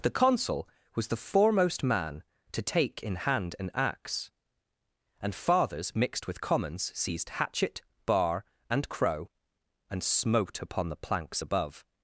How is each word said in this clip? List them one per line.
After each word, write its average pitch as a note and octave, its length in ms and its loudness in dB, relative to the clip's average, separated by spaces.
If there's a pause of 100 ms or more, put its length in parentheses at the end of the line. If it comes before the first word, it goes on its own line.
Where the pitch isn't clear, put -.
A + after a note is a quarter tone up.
The - 80 2
Consul B3 580 2 (280)
was A2+ 140 -2
the - 60 0
foremost G3 680 4
man E2+ 400 -2 (300)
To - 80 -2
take - 420 0
in G2 120 -2
hand F#2+ 440 -2
an F#2+ 160 -4
axe: - 560 -4 (880)
And G2+ 140 -2
Fathers C3+ 600 0
mixed - 320 -2
with - 140 -6
Commons F#2 520 -2
Seized - 380 -4
hatchet, - 500 -2 (240)
bar, F#2 400 2 (240)
and A#2+ 200 0
crow, E2+ 420 -2 (580)
And F#2+ 140 -4
smote - 580 0
upon F2 280 -2
the D#2 80 -6
planks - 460 -4
above. D#2+ 440 -2 (180)